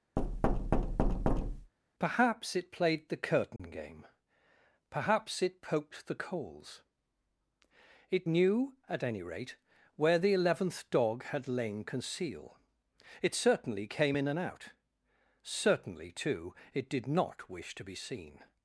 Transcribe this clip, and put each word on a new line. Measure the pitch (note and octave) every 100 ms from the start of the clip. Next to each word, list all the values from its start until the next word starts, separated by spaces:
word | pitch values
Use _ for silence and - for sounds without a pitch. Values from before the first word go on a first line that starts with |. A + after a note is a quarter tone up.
| _ - - - - - - - - - - - - - - - - _ _ _
Perhaps | E3 - B3 A3 -
it | F#3 -
played | - E3+ D#3 _
the | D3+
curtain | - D3+ - -
game, | E2+ D#2 D2+ D#2 - _ _ _ _ _ _ _ _
perhaps | D3+ C#3 G#3+ - -
it | F#3 -
poked | - D#3 D3 -
the | -
coals; | D#3 - F3+ G2+ D2+ - - _ _ _ _ _ _ _ _ _ _ - - _
it | F#3 E3+
knew, | E3 F#3 A3 C#4 _ -
at | E3+
any | B2+ G#2
rate, | F2 E2+ B2+ - _ _ _
where | - D3+ E3+
the | G3
eleventh | F#3+ F3 E3 F#3 - -
dog | D3+ A2+ A#2+
had | - D3 B2+
lain | B2 A2+ G#2
conceal. | G#2 C3 - - E3+ D#2+ C#2 - _ _ _ _ - -
It | F3+
certainly | - A#3+ A3+ - G2+
came | G#2 - D3
in | C#3+ C#3
and | D3+
out; | D#3+ D2+ - _ _ _ _ _ _ _
certainly, | - - G#3+ D#3+ - D#2+ F2
too, | - D#3+ F#2+ F2 - -
it | C#3+ -
did | C3+ A#2+
not | D#3+ D3+ - -
wish | F2+ -
to | -
be | G2
seen. | F2+ - A#2 D#2 C#2 - _